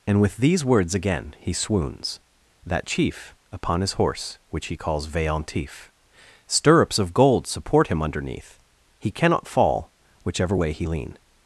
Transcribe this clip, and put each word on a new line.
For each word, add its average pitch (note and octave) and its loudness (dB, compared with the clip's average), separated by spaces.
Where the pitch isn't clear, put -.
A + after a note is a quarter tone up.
And G2+ 4
with G2+ 2
these D3+ 2
words G2+ 2
again E2+ -2
he F2+ -4
swoons, - -2
that F2 -4
chief, - -4
Upon E2+ -2
his G2 -2
horse, - -2
which - -6
he E2 -8
calls D#2 -4
Veillantif; D#2 -4
Stirrups D3 4
of F2 -2
gold B2 4
support D3 0
him D#2+ 0
underneath; C#2+ -6
He - -4
cannot - 0
fall, D#2 0
whichever F#2 0
way E2+ 0
he E2+ -6
lean. D#2+ -6